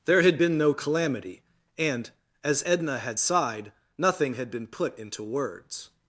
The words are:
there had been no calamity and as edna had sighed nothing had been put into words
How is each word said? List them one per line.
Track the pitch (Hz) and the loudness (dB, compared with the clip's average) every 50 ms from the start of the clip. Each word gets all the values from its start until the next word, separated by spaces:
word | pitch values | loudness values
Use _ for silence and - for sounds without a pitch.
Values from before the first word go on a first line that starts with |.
| _ | _
there | - 180 185 | 4 4 6
had | 170 185 165 | 6 6 6
been | 143 170 170 165 | 4 2 2 4
no | 156 151 147 139 | 4 4 4 2
calamity | - - 147 151 165 170 151 127 107 92 92 92 - _ _ _ _ _ _ _ | 2 -2 -2 0 0 0 0 -2 -4 -6 -12 -14 -14 _ _ _ _ _ _ _
and | - 160 156 131 120 113 - _ _ _ _ _ _ - | -4 -2 -2 -2 -4 -6 -10 _ _ _ _ _ _ -2
as | 143 147 139 - | 0 0 0 2
edna | 175 180 175 165 151 135 117 | 2 0 2 2 -2 -4 -4
had | 107 127 113 | -4 -6 -4
sighed | - - - 180 180 151 120 110 107 104 104 _ _ _ _ _ | -4 -2 2 2 2 2 0 -4 -6 -10 -12 _ _ _ _ _
nothing | - 165 190 175 - 151 131 123 | 2 2 2 4 2 0 -2 0
had | 120 127 117 | -6 -6 -6
been | 110 117 113 | -6 -8 -8
put | 107 - - 180 127 - - | -10 -6 -4 -4 -4 -4 -8
into | 110 104 - - 107 | -14 -12 -10 -10 -8
words | 107 120 143 139 107 87 90 - _ - - - - _ _ _ | -6 -4 -4 -4 -4 -6 -12 -16 _ -16 -16 -16 -18 _ _ _